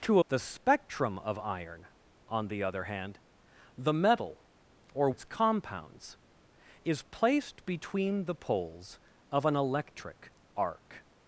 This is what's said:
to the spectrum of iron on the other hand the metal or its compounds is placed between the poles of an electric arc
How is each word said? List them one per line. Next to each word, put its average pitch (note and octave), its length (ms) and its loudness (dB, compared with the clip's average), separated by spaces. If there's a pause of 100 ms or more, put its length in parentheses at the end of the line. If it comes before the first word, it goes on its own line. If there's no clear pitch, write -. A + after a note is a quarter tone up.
to G#3 280 6
the C3 100 2
spectrum B2+ 800 0
of G#2 180 -2
iron F2+ 500 -6 (400)
on A2 200 -2
the G2+ 160 -2
other F#2+ 220 -2
hand G2 340 -8 (580)
the C3+ 160 0
metal D#3+ 520 2 (460)
or C#3 200 2
its - 160 -6
compounds F#3+ 920 -2 (720)
is D#3+ 160 0
placed - 640 0
between G3 580 -2
the F3 100 -4
poles F2+ 680 -4 (300)
of C#3+ 140 0
an D3 120 4
electric C#3 760 -4 (240)
arc - 480 -4 (240)